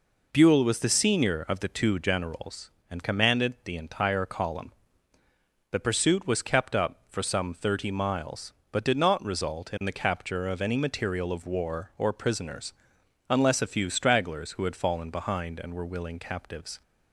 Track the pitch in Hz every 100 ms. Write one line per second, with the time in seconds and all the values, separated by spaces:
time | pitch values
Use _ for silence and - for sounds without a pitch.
0 | _ _ _ 139 160 147 117 113 117 -
1 | 214 196 110 80 78 95 98 - 113 92
2 | 92 92 82 80 - - - _ _ 87
3 | - 101 110 120 123 123 - 82 80 -
4 | 101 98 95 - 87 78 - _ _ _
5 | _ _ _ _ _ _ _ 101 120 107
6 | 156 190 - 113 - 135 - 107 85 -
7 | _ - - 98 92 80 107 101 104 98
8 | 98 92 78 - - _ _ - 110 131
9 | 175 196 104 87 80 80 87 104 98 -
10 | 104 87 - 92 92 90 101 123 143 -
11 | 104 90 87 87 87 90 85 82 95 -
12 | 107 - 123 113 82 - - _ _ _
13 | _ _ _ 131 135 127 117 110 92 -
14 | 127 120 87 78 80 - 95 - 90 85
15 | 82 85 - 95 85 82 85 87 87 90
16 | 85 85 - 90 - 80 - - _ _
17 | _